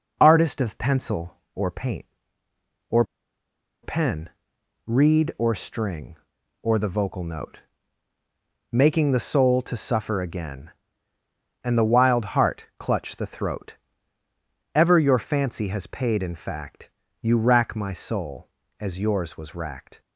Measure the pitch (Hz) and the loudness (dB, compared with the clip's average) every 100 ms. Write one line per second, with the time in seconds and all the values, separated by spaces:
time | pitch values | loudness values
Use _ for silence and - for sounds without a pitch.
0 | _ _ 151 160 160 - 117 - 127 135 | _ _ 6 6 2 0 -4 -2 -2 0
1 | - 92 85 _ _ - 92 - 131 95 | 0 -4 -6 _ _ -4 -4 -2 -6 -6
2 | - _ _ _ _ _ _ _ _ 117 | -10 _ _ _ _ _ _ _ _ 0
3 | 117 _ _ _ _ _ _ _ - 170 | 0 _ _ _ _ _ _ _ -6 -2
4 | 147 78 82 _ _ _ _ _ - 117 | -2 -2 -8 _ _ _ _ _ -2 4
5 | 151 156 151 - 117 110 - - 107 80 | 4 4 0 0 -2 -2 -6 -4 -4 -4
6 | 64 80 _ _ _ _ 113 110 101 95 | -10 -18 _ _ _ _ 0 0 0 -2
7 | 101 95 85 80 53 - _ _ _ _ | -2 -4 -6 -6 -8 -14 _ _ _ _
8 | _ _ _ _ _ _ _ 120 147 160 | _ _ _ _ _ _ _ 2 4 4
9 | 147 127 - 143 131 127 - 120 - 113 | 2 0 0 2 2 2 -2 -6 -2 -2
10 | - 101 90 90 80 67 78 _ _ _ | -2 -4 -4 -6 -8 -10 -14 _ _ _
11 | _ _ _ _ _ _ 123 120 110 120 | _ _ _ _ _ _ -2 0 4 4
12 | 127 120 101 135 107 - - _ - 107 | 4 2 -2 0 0 -2 -18 _ -2 -2
13 | - - 104 - 95 76 - - _ _ | -2 -8 -10 -4 -4 -4 -10 -20 _ _
14 | _ _ _ _ _ _ _ 147 170 175 | _ _ _ _ _ _ _ 0 4 4
15 | 139 127 - 147 139 - 101 101 - - | 6 2 2 -2 -2 -2 -2 -4 -6 -4
16 | 127 107 90 85 - 76 71 _ - _ | -2 0 -2 -6 -8 -8 -10 _ -20 _
17 | _ _ 113 117 113 123 117 107 101 92 | _ _ 0 2 4 4 2 -4 -6 -6
18 | - 107 80 67 - _ _ _ 98 87 | -4 -4 -6 -12 -18 _ _ _ -8 -2
19 | 107 101 85 - 78 87 78 67 _ - | -2 -2 -4 -8 -12 -8 -8 -8 _ -20
20 | _ | _